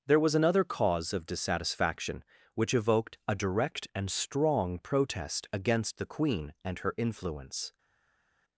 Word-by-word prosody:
There 150 +1 +8
was 155 0 +4
another 165 +5 +6
cause 85 - 0
of 90 -5 -3
dissatisfaction, - - -1 0.3
which 110 +3 +1
evoked 115 -2 +2
a 110 - +1
direct 95 -2 -1
and 100 0 -3
strong 135 - +1
protest 135 +7 -1
against 110 +1 0
the - - -4
Queen 105 - -2
and 90 -1 -5
her - - -1
influence. 90 - -4
110 Hz, 135 wpm, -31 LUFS, 90-140 Hz, 0.3 s, There